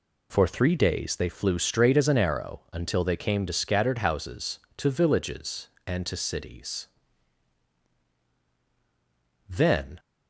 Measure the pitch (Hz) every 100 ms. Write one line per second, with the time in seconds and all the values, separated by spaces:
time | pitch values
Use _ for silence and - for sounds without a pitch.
0 | _ _ _ - 90 - 131 175 95 80
1 | 78 - 90 - 98 87 - - 120 135
2 | 139 135 87 67 50 - _ 85 85 95
3 | 87 87 - 101 90 85 - 101 120 117
4 | 92 73 - 62 - - _ - 143 135
5 | 170 107 - - - - - _ - 90
6 | 90 90 - 80 71 - - - - _
7 | _ _ _ _ _ _ _ _ _ _
8 | _ _ _ _ _ _ _ _ _ _
9 | _ _ _ _ - 92 165 87 69 80
10 | _ _